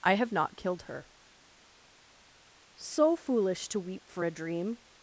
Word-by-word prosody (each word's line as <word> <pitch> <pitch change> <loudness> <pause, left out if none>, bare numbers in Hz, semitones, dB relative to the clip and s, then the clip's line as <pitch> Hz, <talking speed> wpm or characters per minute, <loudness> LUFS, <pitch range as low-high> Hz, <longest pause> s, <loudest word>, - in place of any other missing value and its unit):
I 185 +2 +7
have 240 +2 +1
not 205 - 0
killed 180 -3 -4
her. - - -12 1.7
So 315 +2 +6
foolish 220 - 0
to 210 - -1
weep 185 0 -10
for 175 -1 -4
a 170 - 0
dream." 170 +7 -5
190 Hz, 145 wpm, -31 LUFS, 175-230 Hz, 1.7 s, I